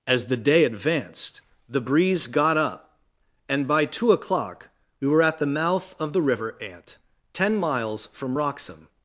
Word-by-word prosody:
As 125 -1 +3
the 130 +1 -1
day 145 +7 +5
advanced, 140 +6 -2 0.3
the 135 +3 -1
breeze 165 +5 +3
got 155 +5 +2
up, 155 - -3 0.5
and 140 0 0
by 150 0 +3
two 225 +9 +2
o'clock - - -2 0.3
we 140 - -1
were 155 +3 +5
at 160 0 +2
the 150 - -1
mouth 175 +6 -1
of 155 -2 -4
the 185 - +1
river 115 -6 -1
Ant, 85 -3 -12 0.3
ten 195 +4 +1
miles 120 - -2
from 135 0 -5
Wroxham. 145 - -3
145 Hz, 165 wpm, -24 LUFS, 125-160 Hz, 0.5 s, day